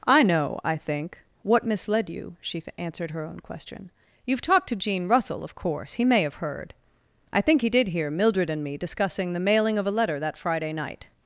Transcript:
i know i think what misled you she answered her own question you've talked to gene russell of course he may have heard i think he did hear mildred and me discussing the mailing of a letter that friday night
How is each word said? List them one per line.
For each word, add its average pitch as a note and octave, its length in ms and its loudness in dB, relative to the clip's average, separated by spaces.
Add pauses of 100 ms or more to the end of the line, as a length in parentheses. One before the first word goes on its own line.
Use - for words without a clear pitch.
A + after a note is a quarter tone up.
i C#4+ 160 8
know E3+ 400 2
i D#3+ 140 0
think D3+ 420 -6 (240)
what A#3 220 4
misled G#3+ 440 -2
you F3 320 -10
she - 220 -8 (140)
answered E3+ 340 -8
her D#3 120 -6
own E3+ 160 -10
question - 520 -14 (340)
you've B3+ 160 -2
talked F4+ 280 4
to A#3+ 60 -2
gene F#3 320 -2
russell - 360 2
of D#3 120 -12
course - 380 -6
he A#3+ 120 0
may A#3+ 180 6
have C#3+ 120 -4
heard D3 380 -8 (600)
i - 80 4
think D#4 200 4
he A#3 80 2
did A3+ 200 4
hear D#3 220 -2
mildred F#3 380 2
and D#3 140 -2
me C#3+ 140 -6
discussing F3+ 560 -4
the F3 60 -4
mailing G#3+ 380 2
of G3 100 -2
a G3+ 40 0
letter G3+ 280 -2
that D3+ 180 -4
friday D#3+ 360 -2
night D3+ 340 -8 (180)